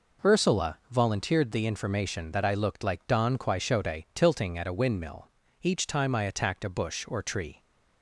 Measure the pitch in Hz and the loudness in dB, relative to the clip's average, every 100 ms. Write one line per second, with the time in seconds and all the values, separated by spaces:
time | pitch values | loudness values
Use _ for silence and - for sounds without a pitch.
0 | _ _ 190 214 - 107 82 - _ 123 | _ _ 4 6 6 4 0 -6 _ 2
1 | 117 104 - 165 123 117 110 104 104 101 | 2 2 0 2 2 0 -2 -2 -2 0
2 | 98 - 82 98 101 101 104 - 104 90 | -2 -4 -4 0 0 0 -2 -2 -4 -4
3 | - 113 113 131 - 95 - 113 90 80 | 0 2 2 0 0 -2 0 0 0 -6
4 | - - 170 - 95 85 87 90 127 98 | -10 2 2 4 -4 -4 -4 -2 0 0
5 | 80 55 - _ _ _ 175 185 - 147 | -6 -12 -18 _ _ _ -4 -2 -2 0
6 | 135 120 101 - 104 90 101 90 82 - | 0 0 0 0 -2 -2 -6 -2 -4 -6
7 | - 113 - 107 78 - _ _ _ _ | -6 -6 -4 -6 -6 -12 _ _ _ _